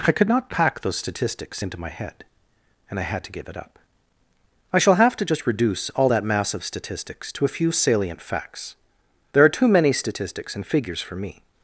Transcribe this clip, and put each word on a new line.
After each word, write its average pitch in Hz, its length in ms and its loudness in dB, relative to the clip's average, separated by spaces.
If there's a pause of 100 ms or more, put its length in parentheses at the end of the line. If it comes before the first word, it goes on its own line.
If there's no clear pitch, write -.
I - 40 2
could 202 180 2
not 247 220 0
pack - 320 0
those 95 160 -4
statistics - 640 -6
into 87 180 -6
my 82 100 -8
head, - 340 -12 (680)
and 101 80 -6
I 90 40 -4
had 90 200 -6
to - 80 -16
give - 180 -10
it - 80 -12
up. - 220 -16 (920)
I 185 80 2
shall 185 160 6
have 226 220 4
to 214 80 -4
just - 220 -2
reduce 110 440 0
all 135 200 2
that 110 160 2
mass 104 280 0
of 92 120 -8
statistics - 680 -10
to - 120 0
a 135 40 0
few 165 220 0
salient 101 500 0
facts. - 540 -8 (560)
There 143 140 8
are 156 40 8
too 247 200 2
many 165 240 6
statistics - 640 -6
and 101 100 -8
figures 113 340 -2
for - 140 -12
me. 95 300 -10 (180)